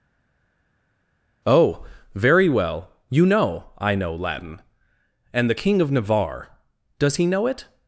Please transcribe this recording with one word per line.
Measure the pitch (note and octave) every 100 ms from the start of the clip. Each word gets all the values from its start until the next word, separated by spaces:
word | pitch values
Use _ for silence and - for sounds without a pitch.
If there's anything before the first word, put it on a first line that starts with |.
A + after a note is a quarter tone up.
| _ _ _ _ _ _ _ _ _ _ _ _ _ _ A2
"Oh, | C#3+ C3+ E2 - - - G2
very | A#2+ F3 F#3+
well; | A#2+ E2+ D#2+ F#2 _ _
you | C3 F#3
know | G#3+ B2 E2 - -
I | G#2 G2+
know | F2+ E2
Latin." | F2 C#2+ E2 D#2+ _ _ _ _ _ _ _
"And | B2 A#2+
the | A2+
king | F#3+ G3+
of | D3+
Navarre, | C3+ G2+ G#2+ E2+ B1 - - _ _ _ _
does | C#3+
he | C#3+
know | F3 F#3+ A#3+
it?" | C4 - _